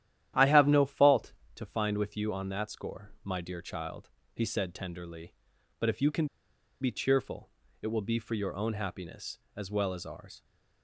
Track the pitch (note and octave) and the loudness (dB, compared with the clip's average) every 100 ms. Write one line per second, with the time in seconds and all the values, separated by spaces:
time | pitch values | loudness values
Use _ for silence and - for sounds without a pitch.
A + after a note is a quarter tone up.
0 | _ _ _ C#3 C#3 D3+ C#3+ D3 C#3 - | _ _ _ 4 8 8 8 4 4 6
1 | C#3+ C3+ - - - - G#2+ A2+ G#2+ G#2 | 6 6 0 -20 -20 -12 -6 -2 0 0
2 | G2+ - G#2 F#2+ G2 G2 G#2+ - F#2+ G2+ | -2 0 -2 -2 -4 -4 -6 -6 -8 -8
3 | G2+ - G2 F2+ F2 F2 - E2+ D#2+ - | -14 -12 -6 -4 -4 -8 -6 -6 -6 -8
4 | - _ _ - A2+ - F#2 - F#2 F2 | -14 _ _ -4 -2 -2 -4 -6 -8 -8
5 | F2 E2+ E2 _ _ _ _ _ A#2 A2 | -10 -10 -14 _ _ _ _ _ -2 2
6 | C#3+ D#3 D3+ _ _ _ _ _ C3 - | 0 2 -2 _ _ _ _ _ -4 -2
7 | - C3+ - E2 - _ _ _ A2 A2+ | 2 2 0 -10 -12 _ _ _ -4 -2
8 | G2+ A#2 - A2+ G2 D#2 A2 G#2 G2 - | 0 -2 -2 -4 -2 -2 -4 -2 -4 -6
9 | E2+ - - - _ - G2 G#2 G2 F2+ | -12 -10 -12 -14 _ -12 -4 -2 -2 -4
10 | E2+ E2 G#2 - _ _ _ _ | -8 -12 -14 -20 _ _ _ _